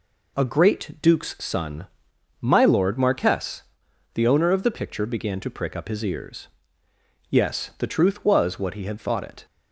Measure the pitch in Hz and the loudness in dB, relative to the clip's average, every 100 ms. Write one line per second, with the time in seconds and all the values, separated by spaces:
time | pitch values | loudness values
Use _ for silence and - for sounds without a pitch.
0 | _ _ _ - 131 143 185 - - - | _ _ _ -4 0 4 4 4 -8 0
1 | 165 170 - - - 95 78 73 92 _ | 4 4 0 -10 -6 -4 -4 -8 -12 _
2 | _ _ _ _ 117 185 247 113 92 123 | _ _ _ _ 2 4 6 4 2 2
3 | 127 127 220 85 - - _ _ _ _ | 0 2 0 -2 -6 -14 _ _ _ _
4 | _ - 117 147 170 190 233 - - - | _ 0 2 4 2 2 -2 -4 -8 -4
5 | 110 120 107 95 123 - 85 87 - 110 | -4 -4 -4 -4 -6 -6 -6 -6 -6 -4
6 | 110 76 50 - - _ _ _ _ _ | -4 -4 -8 -16 -20 _ _ _ _ _
7 | _ _ _ 131 92 - - _ 120 - | _ _ _ 2 2 -4 -10 _ -4 2
8 | 185 196 208 170 90 - 92 95 98 104 | 2 2 2 2 2 -2 -6 -4 -8 -6
9 | - 107 - - - _ _ | -4 -4 -6 -14 -20 _ _